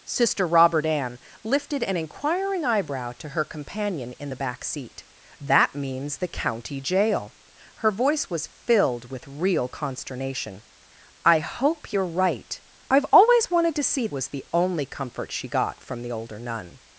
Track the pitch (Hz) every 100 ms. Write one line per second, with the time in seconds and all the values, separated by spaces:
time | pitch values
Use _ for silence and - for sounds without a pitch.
0 | - - 233 - 175 165 170 165 156 151
1 | 127 123 - - 220 277 - 277 240 185
2 | 160 - 285 359 392 381 285 214 151 135
3 | 123 123 147 139 151 151 143 214 208 165
4 | 123 - 143 131 131 123 - 147 127 -
5 | - - - - 143 151 226 147 135 131
6 | 143 - 180 - 147 113 - 139 135 185
7 | 220 165 104 _ - - - - 220 196
8 | 262 302 - 156 - - - 226 147 120
9 | 120 131 - 139 190 165 127 - 143 131
10 | - 127 135 131 107 98 - _ - -
11 | - _ 170 160 156 - 277 330 - 196
12 | 180 165 185 120 - - - - - 269
13 | 254 302 453 480 440 339 330 311 - -
14 | 220 143 - 139 - 170 185 170 139 -
15 | 127 - 98 - 123 131 110 - - 120
16 | 120 113 117 107 120 113 87 139 -